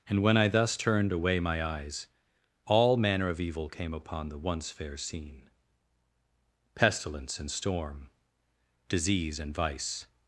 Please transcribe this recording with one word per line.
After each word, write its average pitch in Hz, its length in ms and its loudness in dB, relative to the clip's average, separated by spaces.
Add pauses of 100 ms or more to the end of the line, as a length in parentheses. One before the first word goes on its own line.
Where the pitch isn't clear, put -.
And 101 140 2
when 110 160 6
I 107 100 6
thus 110 300 2
turned 104 360 2
away 90 280 2
my 82 240 0
eyes, 76 440 -8 (580)
all 120 300 6
manner 98 320 2
of 85 120 -2
evil 80 280 -4
came 80 260 -6
upon 78 360 -8
the 73 80 -10
once 82 320 -4
fair 73 280 -10
scene 73 480 -12 (1300)
pestilence 76 640 0
and 73 100 -6
storm, 76 580 -4 (760)
disease 82 540 0
and 73 120 -8
vice. 76 540 -4 (200)